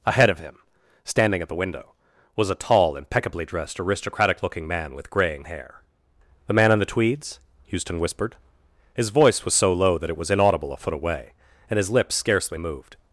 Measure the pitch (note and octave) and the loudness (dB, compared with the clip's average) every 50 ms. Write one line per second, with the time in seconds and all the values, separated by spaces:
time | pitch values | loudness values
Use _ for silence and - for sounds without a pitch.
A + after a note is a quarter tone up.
0 | _ A2 G#2+ A#2+ B2+ G#2+ F2+ D2+ D#2+ D2 _ _ _ _ _ _ _ _ _ _ | _ 0 4 4 4 4 4 -2 -8 -18 _ _ _ _ _ _ _ _ _ _
1 | _ - - - A2 G#2 G2 F2 E2+ - E2 E2+ F#2 F#2 D#2+ C2 - _ _ _ | _ -4 0 2 2 2 2 -2 -4 -6 -4 -4 -4 -4 -6 -10 -14 _ _ _
2 | _ _ _ _ _ _ _ - G#2+ F#2+ F#2 _ - - A#2+ G2+ F2+ D#2+ C#2+ C#2+ | _ _ _ _ _ _ _ -2 -2 -2 -2 _ 2 4 6 6 6 4 0 -6
3 | D2 _ - - - - - E2+ E2 - - E2+ D#2+ - - - E2+ F#2 G2+ - | -10 _ -2 -2 -2 -2 -6 -8 -8 -6 -6 -6 -6 -6 -8 -6 -2 -2 -2 -2
4 | - G2+ - - G#2+ F#2+ F2+ - - F2+ - F2 D#2+ D#2 F2 E2+ D#2+ D2 C2 C#2+ | -4 -10 0 0 0 0 0 -2 -4 -6 -6 -8 -8 -6 -6 -6 -6 -8 -12 -16
5 | - - - G2+ F#2 E2 D2+ C#2 D2 D#2+ E2+ D2 B1+ - - - _ _ _ _ | -16 -4 0 0 0 0 -2 -8 -12 -12 -12 -14 -14 -16 -20 -20 _ _ _ _
6 | _ _ _ _ _ _ _ _ _ - G#2 A2 A2 A2 A2 G#2 G2 - - A#2+ | _ _ _ _ _ _ _ _ _ 0 2 4 6 6 4 4 2 -2 0 0
7 | A2+ A2+ C3 D3 - - - - _ _ _ _ _ - - F2 - - F2 E2 | 0 0 0 -4 -8 -16 -16 -16 _ _ _ _ _ -8 -8 -6 -6 -6 -4 -4
8 | E2+ E2+ - - G#2 B2 - - _ _ _ _ _ _ _ _ _ _ _ - | -4 -4 -4 -6 -8 -8 -8 -16 _ _ _ _ _ _ _ _ _ _ _ -4
9 | A#2+ G#2+ G#2 D3 D#3 B2 G#2 - - - - - G#2+ F#2+ F#2 F2 F#2+ F#2+ F2 D#2+ | -4 0 4 6 6 6 4 2 -2 0 2 2 4 4 4 4 4 2 2 2
10 | D#2+ D#2+ E2 D#2+ E2 F2 G2+ G2 G2+ G2+ F#2 D#2+ D2+ C#2 C#2 - - - D#2+ C#2+ | -2 -6 -6 -6 -2 -2 2 4 4 4 4 2 -4 -8 -10 -8 -6 -6 -6 -4
11 | D2+ E2+ E2 C2+ A#1+ - _ _ _ _ _ _ _ _ A2 G#2 G2 F#2+ A2+ B2 | -4 -4 -4 -6 -8 -16 _ _ _ _ _ _ _ _ -2 -2 0 2 2 0
12 | G#2 - - - - - G#2 F#2 - - E2 D#2+ E2 E2 D2 C2+ - _ - _ | 2 2 -4 -4 0 0 0 0 0 -4 -8 -8 -6 -8 -8 -10 -14 _ -20 _
13 | _ _ | _ _